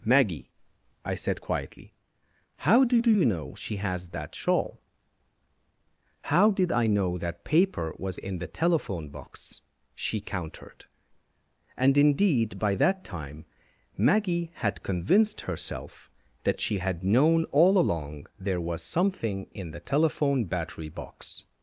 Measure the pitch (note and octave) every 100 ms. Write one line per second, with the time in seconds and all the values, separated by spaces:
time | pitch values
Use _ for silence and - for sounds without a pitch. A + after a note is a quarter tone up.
0 | A2 C3+ G#2+ D#2 - _ _ _ _ _
1 | F#2 F#2+ - F#2 - D#2+ C#2 - - _
2 | _ _ _ _ _ _ - A#3 B3 A#3+
3 | A#3 G#3 C#3 F2 C#2 F#2 - G2+ G2+ F#2
4 | F2 E2 D2+ - - F3 - - _ _
5 | _ _ _ _ _ _ _ _ _ _
6 | _ _ - D#3 G#3+ F#3+ F3 A2+ A2+ G#2
7 | F#2 F2+ E2+ - - D#3 F#3+ - E2 -
8 | F#2+ F#2 G2 F#2 E2+ - E3+ E3 - F2
9 | D2 C#2+ - - - - _ _ _ -
10 | - G#2+ - F#2+ E2 - - - - _
11 | _ _ _ _ _ _ _ - C3+ C#3
12 | D3 C#3+ G3+ C3 A2 G2 G#2+ G2+ D3+ F#3+
13 | - E2+ C#2+ D2+ - _ _ _ _ -
14 | A#2 G#3 G3 E3+ E3 - G#2+ - - F2+
15 | F#2+ G3+ G#3+ - - E2+ - C2+ C#2+ -
16 | - _ _ _ - - - G2 F2+ F2
17 | F#2+ A#2 D#3 E3 - C#3+ F3+ G3 B2 E2
18 | D2 D2+ - _ F#2+ F2+ E2+ E2 - E3
19 | G3 - A2 G2 - - F2 D#2 - C#3
20 | D#3+ - C#3+ C#3 F#2+ F2+ E2 - D#2 D#2+
21 | B1+ _ - - - _